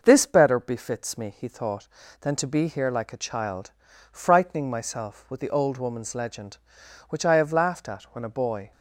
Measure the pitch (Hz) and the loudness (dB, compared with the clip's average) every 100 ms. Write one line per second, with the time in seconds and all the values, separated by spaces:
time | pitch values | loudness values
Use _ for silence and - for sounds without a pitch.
0 | - 277 - 180 143 123 - 120 - 113 | 8 6 8 6 6 4 -2 -8 -6 -8
1 | - - 107 - 120 - 113 101 - - | -8 -8 -10 -10 -14 -8 -6 -6 -12 -20
2 | - - 143 143 135 151 160 143 131 120 | -20 -8 -6 -4 -2 -2 -2 -2 -2 -2
3 | 110 120 - 117 107 95 104 _ _ - | -6 -10 -8 -6 -6 -6 -12 _ _ -20
4 | - - - 175 180 160 135 117 - 123 | -20 -6 6 6 4 -6 -4 -6 -6 -8
5 | 107 - _ 131 143 147 139 127 123 117 | -10 -12 _ -10 -4 -2 -2 -4 -8 -8
6 | 110 123 120 - 101 - _ - - - | -10 -8 -8 -10 -16 -18 _ -20 -20 -20
7 | - 156 175 160 151 160 175 165 - 98 | -12 -2 4 4 4 0 0 -2 -12 -12
8 | - 120 117 123 123 107 95 _ | -12 -12 -10 -4 -4 -4 -10 _